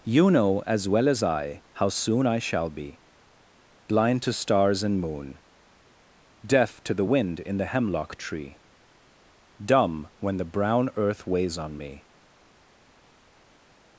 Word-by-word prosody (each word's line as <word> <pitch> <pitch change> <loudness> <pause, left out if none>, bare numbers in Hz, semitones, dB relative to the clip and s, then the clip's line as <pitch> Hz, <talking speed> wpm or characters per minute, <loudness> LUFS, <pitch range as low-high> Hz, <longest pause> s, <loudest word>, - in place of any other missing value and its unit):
You 155 +12 +5
know 100 - +3
as 105 -3 -1
well 110 +7 +3
as 140 -5 +3
I 70 -7 -2
how 100 - 0
soon 110 +6 +1
I 115 -2 +2
shall 80 -7 -2
be 75 -1 -13 0.9
blind 115 +4 +2
to 125 -2 -1
stars 100 -1 +2
and 100 -2 0
moon, 75 -5 -8 1.1
Deaf - - +2
to - - -2
the 100 - 0
wind 95 - +1
in 100 +1 -6
the 95 - -1
hemlock 105 -10 -3
tree, 75 -4 -10 1.0
Dumb 90 - +2
when 100 -1 -3
the 90 - -4
brown 105 +9 0
earth 105 0 -2
weighs 90 -2 -1
on 75 -1 -9
me. 70 -1 -14
100 Hz, 135 wpm, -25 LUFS, 80-115 Hz, 1.1 s, You